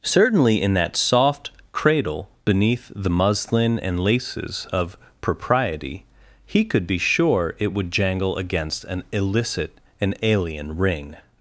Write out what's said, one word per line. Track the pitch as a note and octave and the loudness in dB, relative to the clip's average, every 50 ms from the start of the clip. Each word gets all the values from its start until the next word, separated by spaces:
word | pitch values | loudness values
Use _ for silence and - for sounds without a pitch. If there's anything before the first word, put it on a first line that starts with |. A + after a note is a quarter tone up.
| - | -6
Certainly | - - F3+ G#3+ B3+ A3+ F3+ C3 A#2 A2 F#2 | 2 4 4 4 4 4 4 4 4 4 4
in | F2+ G2 G2 | 2 2 2
that | F#2 E2+ D#2+ - | 2 0 0 -2
soft | - - - B2 A#2+ C3 C#3+ C#3+ - - - - - - _ | -4 0 2 4 4 4 2 0 -2 -12 -18 -18 -18 -20 _
cradle, | - - - D3+ D#3 D3+ B2 D#2+ D2+ D#2+ F2+ - _ _ _ | -10 0 2 2 2 2 0 -2 -6 -6 -10 -12 _ _ _
beneath | G#2+ G2 F#2+ G2+ A2 B2 A#2+ - - - | 2 2 4 4 2 0 -2 -6 -14 -12
the | G#2 G2 F#2 | -4 -2 0
muslin | F2 F2 F#2 G2+ G#2 - - - A#2 A2+ A#2 A#2 A#2 - | 2 4 4 2 2 0 -2 0 0 2 2 2 0 -2
and | - F#2 F2+ F2 | -2 -4 -2 0
laces | F2+ G2+ A#2 B2 - - - - D#2+ - F#2 - - - | 2 2 0 0 -2 -6 -8 -8 -8 -8 -10 -10 -8 -4
of | - F#2 F2 E2+ - - - - _ _ | -4 -4 -4 -4 -8 -18 -20 -20 _ _
propriety, | - - E2 - - - B2+ B2+ B2+ F#2+ D#2+ D2 D2 C2+ C#2+ - - _ _ - - - - _ _ | -4 -4 -4 -4 0 0 0 0 2 -2 -4 -6 -8 -10 -10 -12 -14 _ _ -20 -20 -20 -20 _ _
he | - - G#3 A3 | 0 0 0 2
could | A3 - A2+ F2+ | 4 0 0 2
be | E2+ G2 F2+ | 0 -2 0
sure | - - - - E3+ E3 A#2+ F#2 E2+ E2 - - | 0 0 0 2 2 2 2 2 0 -2 -2 -2
it | G#2 G2+ | -4 -2
would | F#2 G2+ F#2+ F2 | -2 -2 -4 -2
jangle | - - G2 F#2+ F#2 F#2+ G2 F#2+ F2 | -2 0 0 0 0 0 -2 -2 -2
against | - F#2+ F2+ F#2 E2 D#2 D#2+ - - - | -4 -4 -2 -2 -4 -2 -4 -8 -10 -8
an | - F#2 F#2 - _ | -6 -8 -8 -6 _
illicit | - G#2 G2 G2 G2 A#2 A#2+ - - - D#3 - _ _ _ _ _ _ | -4 -2 -2 0 0 0 -2 -2 -4 -6 -6 -6 _ _ _ _ _ _
and | G#2 G2 G2+ - | -4 -4 -2 -2
alien | A2 A2 G#2+ G2+ F2+ E2 D#2 D2 D2 D2+ D#2+ | 0 2 2 2 0 -2 -6 -8 -8 -8 -2
ring. | E2 F#2+ F#2+ E2+ D2+ C#2+ D2 D2+ - _ _ _ _ | 0 0 0 0 -2 -6 -12 -16 -18 _ _ _ _